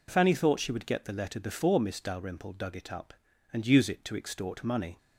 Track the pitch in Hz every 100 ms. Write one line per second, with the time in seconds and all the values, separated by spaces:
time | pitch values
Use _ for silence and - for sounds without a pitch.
0 | - 185 185 175 156 139 - 113 - 117
1 | - 101 95 113 98 - 165 190 104 -
2 | - 90 92 90 101 92 95 90 - 90
3 | - - _ _ _ 117 110 135 104 95
4 | - 104 - - 92 92 117 120 85 -
5 | _